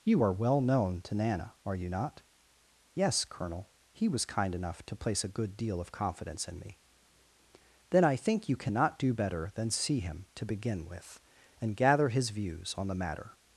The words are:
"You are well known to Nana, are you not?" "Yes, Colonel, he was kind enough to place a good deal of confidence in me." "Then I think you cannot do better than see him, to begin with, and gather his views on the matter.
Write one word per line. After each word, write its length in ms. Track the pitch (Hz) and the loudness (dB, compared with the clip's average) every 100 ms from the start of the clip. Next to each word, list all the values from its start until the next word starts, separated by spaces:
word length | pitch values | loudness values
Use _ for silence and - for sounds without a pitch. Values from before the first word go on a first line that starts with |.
"You 200 | 220 208 | 4 6
are 100 | 107 | 6
well 300 | 92 117 139 | 4 2 4
known 400 | 127 135 95 90 | 4 4 2 -2
to 120 | - | -4
Nana, 380 | 104 110 117 117 - - | -2 0 0 -4 -10 -6
are 80 | |
you 160 | 95 90 | -4 -2
not?" 320 | 92 123 - _ _ _ _ _ _ _ | -2 -4 -8 _ _ _ _ _ _ _
"Yes, 320 | - 190 - - | 0 0 0 -4
Colonel, 420 | - 87 85 - _ _ | -6 -6 -6 -10 _ _
he 160 | - 226 | -2 0
was 160 | 127 | 0
kind 300 | - - 98 | 0 0 0
enough 280 | 87 87 - - | 0 -4 -6 -10
to 100 | - | -6
place 280 | 120 101 | -2 -2
a 120 | 101 101 | -2 -4
good 220 | 107 101 | -4 -4
deal 200 | 113 90 | -4 -4
of 140 | 87 | -6
confidence 560 | - 101 82 - 80 - | -4 -4 -4 -10 -8 -8
in 100 | 85 | -10
me." 200 | 101 92 _ _ _ _ _ _ _ - _ _ _ | -14 -18 _ _ _ _ _ _ _ -20 _ _ _
"Then 120 | 180 | 6
I 140 | 165 135 | 6 4
think 320 | - 220 - | 0 0 0
you 80 | 127 | -2
cannot 420 | - 107 151 - | 0 2 2 2
do 140 | 135 | 0
better 400 | 113 101 87 82 - | 2 0 -2 -6 -4
than 140 | 113 | -4
see 280 | - - 143 | -2 0 -2
him, 280 | 85 78 98 - | -2 -8 -14 -10
to 100 | 110 | -6
begin 400 | 104 120 98 80 | -4 -2 -4 -6
with, 340 | 90 - - _ - - _ | -12 -14 -20 _ -20 -20 _
and 160 | 113 101 | -4 4
gather 340 | 127 147 143 | 6 6 4
his 200 | 123 117 | 2 0
views 460 | 104 98 82 92 - | -4 -6 -6 -8 -6
on 80 | 98 | -4
the 80 | |
matter. 440 | 92 87 76 - - _ | -2 -2 -4 -10 -18 _